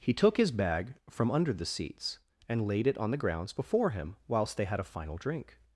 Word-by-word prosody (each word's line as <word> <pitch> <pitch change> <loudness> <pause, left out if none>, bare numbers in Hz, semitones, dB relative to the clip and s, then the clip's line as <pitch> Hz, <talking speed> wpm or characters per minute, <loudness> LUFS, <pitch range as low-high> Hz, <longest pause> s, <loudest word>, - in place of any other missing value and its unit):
He 125 - +2
took 210 +1 +6
his 225 -7 +6
bag 100 - 0 0.2
from 115 0 +2
under 150 +6 +3
the 85 -3 -6
seats - - -4 0.3
and 115 -2 +1
laid 105 +4 +1
it 140 - +4
on 110 0 -1
the 140 - +1
grounds 85 - -2
before 215 - +2
him 90 -2 -7
whilst 110 -2 +1
they 105 - +1
had 100 0 -2
a - - -1
final 80 -2 -9
drink. 85 - -6
110 Hz, 230 wpm, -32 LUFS, 90-135 Hz, 0.3 s, took